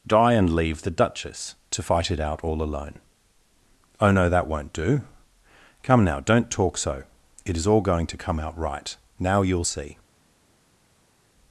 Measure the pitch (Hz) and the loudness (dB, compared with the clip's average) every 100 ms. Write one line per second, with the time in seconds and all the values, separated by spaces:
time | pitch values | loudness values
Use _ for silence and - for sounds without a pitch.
0 | - 110 117 117 92 82 82 78 98 82 | 4 4 6 4 4 2 0 -4 -6 0
1 | 113 - 71 - - - _ - - 87 | 0 -2 -14 -14 -16 -18 _ -8 0 0
2 | 82 80 76 78 82 80 78 73 73 - | 0 -4 -4 -4 -4 -4 -4 -6 -10 -16
3 | _ _ _ _ _ _ _ _ _ _ | _ _ _ _ _ _ _ _ _ _
4 | 104 98 87 87 78 78 71 - 82 143 | 4 4 4 2 0 -6 -6 -4 -2 -2
5 | - - _ _ _ _ _ _ - 123 | -4 -20 _ _ _ _ _ _ 2 4
6 | 95 71 69 117 - - 92 - - 67 | 4 0 2 2 2 -2 -2 -2 -6 -8
7 | - _ _ - - 82 92 110 95 85 | -12 _ _ -14 -6 -2 2 2 2 0
8 | 80 90 - 80 78 78 78 71 - - | -2 -6 -6 -6 -6 -6 -6 -6 -12 -16
9 | _ _ 90 101 95 90 87 - 73 76 | _ _ 0 2 2 0 -2 -6 -12 -18
10 | _ _ _ _ _ _ _ _ _ _ | _ _ _ _ _ _ _ _ _ _
11 | _ _ _ _ _ | _ _ _ _ _